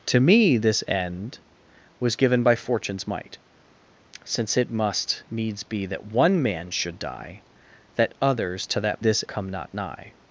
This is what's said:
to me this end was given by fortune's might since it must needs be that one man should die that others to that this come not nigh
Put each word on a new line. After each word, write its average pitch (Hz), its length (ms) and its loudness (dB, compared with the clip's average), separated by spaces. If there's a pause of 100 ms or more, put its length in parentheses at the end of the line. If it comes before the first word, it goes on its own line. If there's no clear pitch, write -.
to - 120 4
me 170 380 6
this 110 300 2
end 92 500 -4 (600)
was 120 160 0
given 123 300 4
by 120 120 6
fortune's 107 520 -4
might - 300 -8 (880)
since - 340 -2
it 123 140 0
must 110 580 -2
needs 110 340 -4
be 101 220 -4
that 92 200 -8
one 147 360 2
man 90 280 -2
should 87 300 -6
die 67 420 -12 (540)
that - 260 2
others 110 460 0
to - 140 -2
that 104 220 -2
this 110 300 0
come 95 220 -6
not 92 240 -8
nigh 95 380 -8 (180)